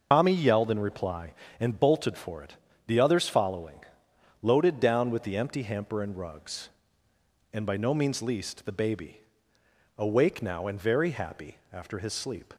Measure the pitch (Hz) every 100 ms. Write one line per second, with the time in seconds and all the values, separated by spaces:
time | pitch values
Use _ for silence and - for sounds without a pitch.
0 | _ 143 180 185 139 110 113 107 104 -
1 | 95 87 82 - - - 120 104 143 156
2 | - - - 82 71 - _ _ - 117
3 | 143 175 - 120 95 92 80 71 - _
4 | _ _ _ _ 107 135 175 139 120 117
5 | 123 117 104 98 135 143 107 104 101 107
6 | 101 92 87 76 - - - _ _ _
7 | _ _ _ _ _ 110 104 98 117 151
8 | 143 131 113 110 - - - 95 110 104
9 | 80 - _ _ _ _ _ _ _ -
10 | 107 113 170 - 107 85 98 98 110 127
11 | 170 127 82 - 95 - _ 92 87 104
12 | 104 - 135 95 -